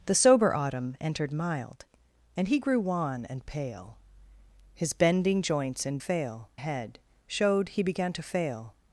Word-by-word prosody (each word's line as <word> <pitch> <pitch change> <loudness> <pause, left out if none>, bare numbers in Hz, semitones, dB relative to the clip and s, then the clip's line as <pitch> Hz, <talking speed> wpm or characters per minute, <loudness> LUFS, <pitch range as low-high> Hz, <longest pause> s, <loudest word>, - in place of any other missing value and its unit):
The 195 - +3
sober 255 -3 +8
autumn 130 -3 -3
entered 155 -2 -3
mild, 155 -5 -5 0.5
And 185 +1 0
he 290 +7 +3
grew 260 -2 +2
wan 165 - -2
and 130 -1 -10
pale; 115 -8 -9 0.7
His 160 -6 -2
bending 185 +4 +4
joints 140 -7 -1
and 140 +1 -4
fail 130 - -4
head 130 -4 -7 0.3
Showed 200 -2 +2
he 205 - -1
began 185 -1 -1
to 170 -1 -7
fail. 130 - -4
155 Hz, 150 wpm, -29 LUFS, 130-185 Hz, 0.7 s, sober